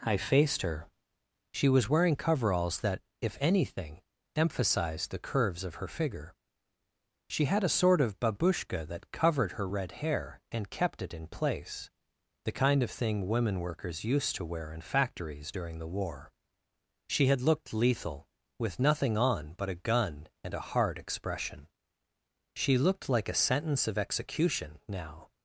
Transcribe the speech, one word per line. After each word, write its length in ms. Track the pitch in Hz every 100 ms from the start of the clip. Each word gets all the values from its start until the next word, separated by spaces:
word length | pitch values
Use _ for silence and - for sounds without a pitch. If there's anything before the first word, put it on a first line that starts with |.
I 140 | - 104
faced 460 | - 139 151 -
her. 240 | 87 78 - _ _ _ _ _ _
She 180 | - 139
was 200 | 131 107
wearing 260 | 151 175
coveralls 640 | 147 - 156 113 90 87 -
that, 220 | 101 92 _ _
if 160 | 110 -
anything, 600 | 147 196 - - 78 73 _ _ _
emphasized 760 | - 165 - 117 - 82 80 -
the 80 | 92
curves 440 | - 139 110 87
of 120 | 90
her 120 | - 92
figure. 460 | - 156 92 80 _ _ _ _ _ _ _ _ _ _
She 180 | -
had 180 | 139 190
a 140 | 185 -
sort 240 | 180 175
of 180 | 120 -
babushka 680 | 117 104 180 180 - 87 80
that 240 | 85 -
covered 420 | - 165 147 98
her 160 | - 95
red 320 | 98 90 -
hair 400 | 160 120 71 - _
and 180 | 117 101
kept 320 | - 180 -
it 120 | 90
in 140 | 82 82
place 640 | - 151 82 80 - - _ _ _ _ _ -
the 60 |
kind 300 | - 135 143
of 80 | 120
thing 380 | - 113 107 95
women 320 | 117 113 95
workers 460 | 87 85 87 87 110
used 280 | 139 -
to 120 | - 82
wear 260 | 82 78
in 80 | 82
factories 720 | - 135 135 - 80 71 76
during 300 | 92 85 82
the 80 | 82
war. 440 | 95 92 73 - _ _ _ _ _ _ _ -
She 200 | - 135
had 140 | 135
looked 320 | 131 156 -
lethal 540 | 107 123 120 85 73 - _ _ _
with 200 | 113 -
nothing 380 | 135 151 127 107
on 380 | 127 101 76 -
but 140 | 98
a 100 | 87
gun 460 | - 120 95 76 78 _
and 120 | 92
a 220 | 90 - 123
hard 220 | 104 -
expression. 680 | - - - 87 - 76 76 _ _ _ _ _ _ _ _
She 240 | - - 127
looked 300 | 156 190 -
like 220 | 120 -
a 140 | -
sentence 440 | - 135 160 143 -
of 100 | 104
execution 840 | 98 - - - 165 - 76 76 -
now. 440 | 98 80 78 - _